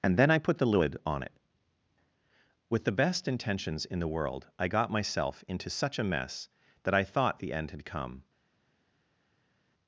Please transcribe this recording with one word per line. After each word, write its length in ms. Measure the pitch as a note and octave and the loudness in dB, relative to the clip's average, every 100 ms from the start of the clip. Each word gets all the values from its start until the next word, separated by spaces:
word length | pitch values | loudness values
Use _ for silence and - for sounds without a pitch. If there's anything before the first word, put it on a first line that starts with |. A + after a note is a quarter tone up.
And 140 | F#2+ F2+ | 4 6
then 140 | C#3+ | 6
I 80 | D#3+ | 6
put 180 | D#3+ D#3+ | 2 2
the 80 | |
lid 320 | B2 G2+ D2+ - | 4 6 4 0
on 180 | D#2 C#2+ | -4 -4
it. 100 | C2 _ _ _ _ _ _ _ _ _ _ _ _ _ _ | -6 _ _ _ _ _ _ _ _ _ _ _ _ _ _
With 160 | A2+ | 0
the 60 | - | 2
best 360 | G2+ D#3 F3+ - | 2 2 0 -2
intentions 580 | B2+ - F#2+ - D#2 | -4 -2 -2 -2 -6
in 140 | - F2+ | -4 -2
the 80 | E2 | -2
world 400 | D#2+ C#2+ C2+ - - | -2 -2 -4 -12 -4
I 100 | F2+ | -2
got 260 | G#2+ A#2 | 0 0
myself 520 | G#2+ G2 - C#2+ - - | -2 -4 -4 -4 -6 -10
into 220 | F2+ - | -8 -8
such 280 | - C#3 - | -4 -4 -2
a 60 | |
mess 440 | G#2 D2+ B1+ - - _ _ _ | -2 -2 -4 -10 -16 _ _ _
that 100 | - | 0
I 100 | G2 | 0
thought 360 | F#2+ C#3+ B2 - | 0 0 0 0
the 120 | F#2+ | -4
end 200 | D#2 D2+ | -4 -4
had 120 | D2+ | -8
come. 400 | - D#2+ B1+ C2 _ _ _ _ _ _ _ _ _ _ _ _ _ _ _ _ | -10 -8 -8 -10 _ _ _ _ _ _ _ _ _ _ _ _ _ _ _ _